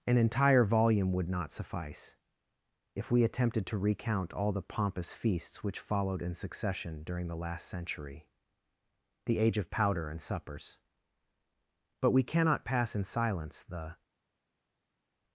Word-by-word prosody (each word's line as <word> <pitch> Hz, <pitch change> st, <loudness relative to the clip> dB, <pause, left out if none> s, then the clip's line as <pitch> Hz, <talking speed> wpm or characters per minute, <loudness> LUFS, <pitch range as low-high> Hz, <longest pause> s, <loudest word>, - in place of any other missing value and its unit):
An 125 Hz, 0 st, +5 dB
entire 125 Hz, +3 st, +6 dB
volume 110 Hz, -3 st, +4 dB
would 90 Hz, -1 st, -1 dB
not 90 Hz, -1 st, -3 dB
suffice, 75 Hz, -4 st, -5 dB, 0.8 s
if -, -, -6 dB
we 120 Hz, 0 st, +6 dB
attempted 115 Hz, -2 st, +1 dB
to 110 Hz, -, -2 dB
recount 105 Hz, -1 st, -1 dB
all 105 Hz, +1 st, 0 dB
the 100 Hz, -1 st, -4 dB
pompous 95 Hz, -5 st, -2 dB
feasts 90 Hz, -7 st, -2 dB
which 100 Hz, -, -3 dB
followed 95 Hz, -3 st, -2 dB
in 90 Hz, 0 st, -4 dB
succession 85 Hz, -4 st, -3 dB
during 90 Hz, +1 st, -5 dB
the 85 Hz, -, -6 dB
last 85 Hz, 0 st, -3 dB
century, 75 Hz, -5 st, -7 dB, 1.0 s
"the 115 Hz, -, +1 dB
age 110 Hz, -1 st, +3 dB
of 100 Hz, -, -4 dB
powder 100 Hz, -7 st, +1 dB
and 80 Hz, +2 st, -8 dB
suppers." 75 Hz, -, -5 dB, 1.2 s
But -, -, +5 dB
we 130 Hz, 0 st, +5 dB
cannot 160 Hz, +3 st, +2 dB
pass 120 Hz, -4 st, +1 dB
in 100 Hz, -, 0 dB
silence 100 Hz, -7 st, 0 dB
the 85 Hz, -2 st, -10 dB
100 Hz, 140 wpm, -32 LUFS, 85-115 Hz, 1.2 s, entire